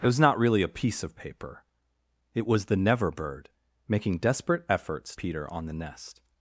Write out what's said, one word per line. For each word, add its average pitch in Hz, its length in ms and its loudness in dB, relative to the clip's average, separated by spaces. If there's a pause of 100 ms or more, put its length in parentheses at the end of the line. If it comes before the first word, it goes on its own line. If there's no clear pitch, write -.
It - 40 -6
was 123 140 4
not 143 200 6
really 113 240 4
a 82 40 2
piece - 360 -2
of - 120 -12
paper; - 480 -14 (720)
it 113 140 -2
was 110 180 4
the 107 100 2
Never 98 360 2
bird, 71 400 -10 (360)
making 104 300 -2
desperate 170 500 0
efforts - 480 -4
Peter 80 360 -8
on 82 140 -8
the 80 80 -8
nest. - 480 -12 (200)